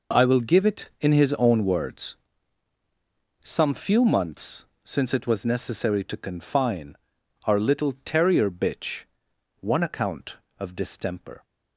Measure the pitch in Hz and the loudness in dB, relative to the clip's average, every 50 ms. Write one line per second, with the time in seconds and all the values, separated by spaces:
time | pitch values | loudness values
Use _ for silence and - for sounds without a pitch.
0 | _ _ - 127 127 127 131 127 120 110 165 190 185 214 208 - - - _ _ | _ _ 2 4 4 6 4 2 4 4 2 4 4 2 -2 -2 -18 -20 _ _
1 | - 147 151 147 147 131 143 - 123 120 117 113 101 95 90 85 73 65 62 - | 2 4 6 6 4 4 2 2 4 4 4 4 2 0 0 0 -2 -6 -8 -10
2 | - - - _ _ _ _ _ _ _ _ _ _ _ _ _ _ _ _ _ | -12 -12 -12 _ _ _ _ _ _ _ _ _ _ _ _ _ _ _ _ _
3 | _ _ _ _ _ _ _ _ _ - - - 160 143 135 - - - 202 226 | _ _ _ _ _ _ _ _ _ -6 0 2 2 2 2 -4 0 2 2 4
4 | 254 220 139 98 90 82 76 - - - - - - _ _ _ _ - - 147 | 4 4 4 2 0 -2 -8 -12 -12 -12 -12 -14 -16 _ _ _ _ -6 -2 -2
5 | 131 127 - 123 - 123 113 104 - 117 120 120 - - 113 - - 110 104 101 | 0 0 -2 -2 0 0 -2 0 0 -2 -2 -2 -2 -6 -6 -2 0 0 0 0
6 | 95 - - - - 95 92 87 - - - 139 135 123 101 82 73 73 - _ | -2 -4 -8 -8 -8 -8 -8 -10 -10 -2 0 0 0 0 -2 -4 -8 -14 -18 _
7 | _ _ _ _ _ _ _ _ _ - 104 104 104 120 147 - 151 143 131 _ | _ _ _ _ _ _ _ _ _ 0 0 2 2 2 0 0 0 -4 -4 _
8 | _ - - 156 170 185 185 143 107 101 87 90 98 90 71 _ - - - - | _ -2 0 0 2 2 2 2 2 0 -2 -2 -2 -2 -2 _ -12 -12 -12 -12
9 | - _ _ _ _ _ _ _ _ _ _ _ - 101 120 165 180 151 - - | -16 _ _ _ _ _ _ _ _ _ _ _ -4 -2 -2 -2 -2 -4 -4 -4
10 | 113 98 82 67 - - - _ _ _ _ _ 101 90 92 92 95 - - - | -4 -4 -4 -8 -14 -18 -20 _ _ _ _ _ -10 -10 -6 -6 -6 -6 -6 -6
11 | - 95 90 87 _ - 60 - _ _ _ _ _ _ _ | -6 -6 -6 -8 _ -16 -18 -18 _ _ _ _ _ _ _